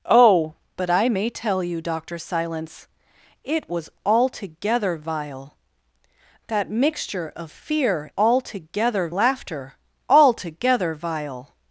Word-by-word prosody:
Oh, 190 -10 +7 0.2
but 185 -1 -3
I 190 +8 +4
may 215 0 0
tell 200 -5 -2
you, 175 -1 -3
Doctor 165 +1 -5
Silence, 165 -1 -5 0.6
it 315 +2 -3
was 170 -2 -5
altogether 210 -3 0
vile, 150 -3 -7 0.9
that 210 -3 -2
mixture 220 - -1
of 165 -2 -10
fear 205 - -2
altogether 210 -3 0
laughter, 185 - -1 0.3
altogether 245 - +4
vile! 150 -5 -7
180 Hz, 105 wpm, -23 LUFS, 160-230 Hz, 0.9 s, Oh